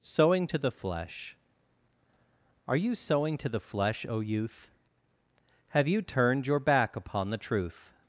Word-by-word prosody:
Sowing 175 +3 +4
to 160 - -1
the 135 -4 0
Flesh 85 -5 -8 1.3
Are 130 - +3
you 230 +7 0
sowing 155 -4 +1
to - - -4
the 110 -1 -2
flesh, 105 +3 -2
O 110 -2 -2
youth? 110 +1 -5 1.0
Have 145 +1 +3
you 215 +4 +3
turned 130 -3 +2
your 145 0 +3
back 135 -6 +4
upon 100 0 -4
the 115 - -2
truth? 100 -6 -5
125 Hz, 150 wpm, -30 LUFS, 110-150 Hz, 1.3 s, Sowing